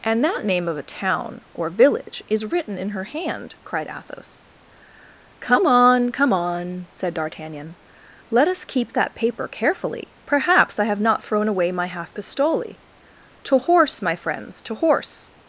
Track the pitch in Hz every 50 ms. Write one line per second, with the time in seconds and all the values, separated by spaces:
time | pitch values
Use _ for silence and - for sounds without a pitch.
0 | - 220 226 233 254 320 427 480 - 208 185 180 175 170 156 147 - - - -
1 | 208 190 170 - - - - - - - _ - 170 165 175 208 247 285 233 -
2 | - - - - - - 214 214 220 214 330 349 - - 202 175 185 208 202 190
3 | 190 - - 302 370 269 131 101 101 - - - _ - - 160 151 - 147 147
4 | - - - - - - - - - - - _ _ _ - - - - - -
5 | - - - - - - - _ - - - 415 403 302 247 247 247 247 247 247
6 | 247 247 - - 277 269 208 175 175 175 175 175 175 180 180 180 175 - - -
7 | - 180 165 170 156 156 - - 156 160 156 143 147 165 170 - - - - -
8 | - - - - - - 226 233 294 330 - - - - - 254 240 - - 247
9 | - - - - 220 240 226 - - - - - 233 277 381 - - 165 - -
10 | - - _ _ _ - 285 285 262 - 247 - 175 - - - 208 226 208 202
11 | 208 226 214 - - - 220 208 208 220 202 185 175 175 180 180 175 180 175 180
12 | 170 - - - 196 - - - 277 320 320 185 - - - - - - - _
13 | - - - - - - - - _ - 269 254 - - 349 349 311 269 - -
14 | 202 175 170 - - 170 151 - - - 180 - - - 220 220 320 330 277 -
15 | - - - - - - - - -